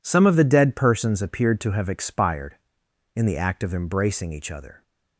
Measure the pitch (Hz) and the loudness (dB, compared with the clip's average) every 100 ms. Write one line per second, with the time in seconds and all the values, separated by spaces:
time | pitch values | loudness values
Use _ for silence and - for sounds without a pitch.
0 | - 180 196 165 139 143 143 - 131 113 | 0 4 4 6 4 6 4 2 0 2
1 | 113 101 101 - 117 113 110 101 95 92 | 0 -2 -4 0 0 0 -2 -4 -4 -6
2 | - - 92 76 71 _ _ _ _ _ | -8 -2 -2 -2 -12 _ _ _ _ _
3 | _ - 110 76 92 92 98 90 87 95 | _ -2 -2 0 -4 -4 -6 -6 -4 -2
4 | 104 - 85 76 - 76 67 - _ _ | -2 -4 -10 -10 -12 -14 -16 -20 _ _
5 | _ | _